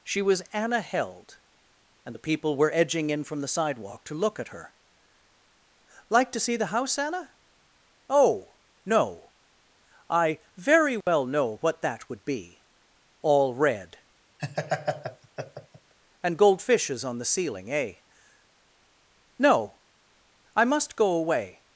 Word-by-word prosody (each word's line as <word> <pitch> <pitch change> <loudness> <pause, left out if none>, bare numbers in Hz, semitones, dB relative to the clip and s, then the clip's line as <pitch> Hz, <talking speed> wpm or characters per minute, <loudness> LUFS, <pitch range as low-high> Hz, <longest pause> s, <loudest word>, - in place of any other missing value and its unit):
She 200 - -2
was 195 -2 +3
Anna 225 +2 0
Held 90 - -6 0.6
and 120 - -13
the 115 - -15
people 155 -2 -2
were 155 +1 +4
edging 165 -2 +1
in 150 0 -2
from 150 0 -7
the 140 - -6
sidewalk 140 -11 -3
to - - -10
look 210 +7 -2
at - - -8
her. - - -16 1.4
"Like 245 +2 +4
to 230 - -3
see 235 +1 +1
the 220 -3 -1
house, 250 +5 0
Anna?" 330 +5 -4 0.8
"Oh, 280 +1 +3 0.3
no. - - 0 0.8
I 160 -2 +1
very 295 - +5
well 180 -9 +1
know 125 -5 -1
what 165 0 -1
that 160 - -4
would 120 -6 -12
be. 100 -12 -8 0.6
All 140 -4 +4
red, 115 - 0 2.3
and 175 -2 -1
gold 200 -3 +6
fishes 140 - +1
on 125 -2 -6
the 120 - -6
ceiling, 95 - 0
eh? - - -2 1.4
No. - - +3 0.7
I 220 - +6
must 295 +4 +1
go 210 -4 +3
away." 160 - -2
165 Hz, 130 wpm, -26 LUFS, 140-215 Hz, 2.3 s, gold